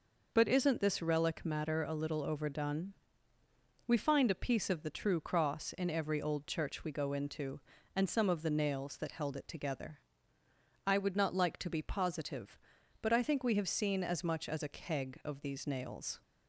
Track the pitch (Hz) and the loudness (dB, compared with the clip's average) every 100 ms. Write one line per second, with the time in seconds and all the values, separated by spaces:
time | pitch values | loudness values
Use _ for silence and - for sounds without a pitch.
0 | _ _ _ - 226 269 285 254 202 - | _ _ _ 2 6 6 6 4 2 2
1 | 165 160 165 - 165 156 156 160 156 156 | 2 4 2 0 -2 -2 0 0 0 -2
2 | 156 156 151 151 151 143 147 147 190 - | -2 -2 -2 -2 -2 -2 0 0 -4 -10
3 | _ _ _ _ _ _ _ _ - 240 | _ _ _ _ _ _ _ _ 2 2
4 | - 294 247 185 - 233 - 165 156 - | 6 4 4 2 2 2 2 -2 -2 -2
5 | 208 170 - 175 151 156 - - 175 160 | 0 0 2 2 2 -2 -8 -2 -2 0
6 | 151 151 151 147 - - 147 - 160 147 | 0 0 0 -2 -2 -4 -4 -4 -6 -2
7 | 143 139 143 - 135 147 - - _ - | -2 0 -4 -4 -6 -6 -14 -20 _ -2
8 | 190 - 208 165 156 151 147 139 139 - | 0 2 2 2 2 2 2 0 -6 -6
9 | 151 - 143 135 - 147 143 135 - 151 | -8 -4 -4 -4 -10 -6 -4 -4 -8 -12
10 | _ _ _ _ _ _ _ _ - 196 | _ _ _ _ _ _ _ _ 0 2
11 | 196 185 196 185 180 - 170 156 - - | 2 2 2 2 0 0 -4 -4 -2 0
12 | 180 170 - 131 101 - - _ _ _ | 0 -2 -6 -8 -8 -16 -20 _ _ _
13 | 220 233 247 285 254 208 190 - 202 190 | 0 2 2 0 2 2 0 0 0 0
14 | 190 175 170 160 - 160 147 - - 151 | 0 -2 0 -2 -2 -4 -4 -8 -4 -2
15 | 131 131 - 143 143 139 - 131 127 110 | -2 -6 -8 -6 -6 -4 -2 -2 -4 -6
16 | - - _ _ | -8 -8 _ _